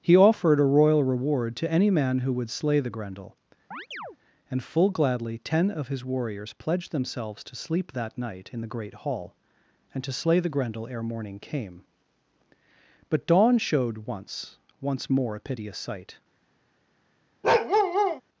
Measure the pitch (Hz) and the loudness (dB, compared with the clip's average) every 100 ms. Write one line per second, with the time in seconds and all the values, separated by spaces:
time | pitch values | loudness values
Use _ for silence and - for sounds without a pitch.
0 | - 180 202 226 170 147 143 143 151 156 | 6 8 8 6 4 4 6 6 6 4
1 | 131 127 135 143 117 117 156 165 208 180 | 2 0 0 0 -2 -4 0 2 4 2
2 | 131 131 127 123 117 - 147 147 123 110 | 2 0 0 -2 -4 -4 0 0 0 -8
3 | 101 95 95 _ _ _ _ 988 - - | -10 -12 -16 _ _ _ _ -16 -14 -14
4 | 831 339 _ _ _ 131 - 160 196 175 | -14 -16 _ _ _ -8 -2 2 2 2
5 | 143 123 117 117 - 160 190 170 127 135 | 0 0 -4 -8 -2 0 0 -2 -6 -6
6 | 127 131 120 101 104 - - 180 - 147 | -4 -4 -4 -6 -12 -10 -4 -4 -2 -4
7 | 123 - 110 104 - - - 170 180 127 | -4 -6 -8 -10 -14 -16 -4 -4 -2 -6
8 | 113 - 123 92 - 120 113 117 104 - | -6 -6 -8 -8 -10 -10 -6 -8 -8 -8
9 | 147 113 90 _ _ _ _ _ _ 135 | -6 -6 -8 _ _ _ _ _ _ -8
10 | 135 131 165 175 165 139 123 113 117 120 | -6 -2 2 2 2 -2 -2 -4 -8 -6
11 | 113 113 107 98 - 147 101 87 _ _ | -6 -6 -8 -10 -8 -6 -6 -12 _ _
12 | _ _ _ _ _ _ _ _ _ _ | _ _ _ _ _ _ _ _ _ _
13 | _ 151 - 170 226 240 - 147 120 110 | _ -4 4 4 6 4 2 0 0 -4
14 | 107 104 - - - - _ _ 135 131 | -8 -8 -8 -14 -14 -20 _ _ -6 -6
15 | - 135 120 104 - 117 104 - - 101 | 0 0 0 -6 -8 -8 -8 -10 -8 -10
16 | 95 - _ _ _ _ _ _ _ _ | -12 -20 _ _ _ _ _ _ _ _
17 | _ _ _ _ 180 220 233 427 370 349 | _ _ _ _ 2 2 4 2 4 2
18 | 403 277 _ _ | 0 0 _ _